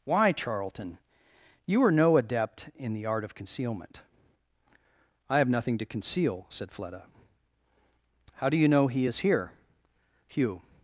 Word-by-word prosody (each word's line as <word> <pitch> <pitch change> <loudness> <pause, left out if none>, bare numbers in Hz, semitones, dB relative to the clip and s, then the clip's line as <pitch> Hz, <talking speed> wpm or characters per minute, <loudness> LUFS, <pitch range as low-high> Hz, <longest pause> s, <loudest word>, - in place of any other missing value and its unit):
"Why, 215 -2 +4
Charlton?" 100 - -6 0.7
"You 220 +9 +3
are 225 - +6
no 160 +1 +6
adept 115 +1 -2
in 120 -5 -7
the 110 0 -8
art 110 0 -2
of 105 - -12
concealment." 100 0 -6 1.3
"I 140 - +2
have 140 -3 +4
nothing 120 -1 0
to 110 - -6
conceal," 110 - 0
said - - -6
Fleda. - - -12 1.3
"How 135 - -1
do 155 - +1
you 155 -1 +5
know 140 -2 +5
he 130 0 -1
is 120 -2 0
here, 195 - +1 0.8
Hugh?" - - -2
120 Hz, 145 wpm, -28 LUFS, 110-150 Hz, 1.3 s, are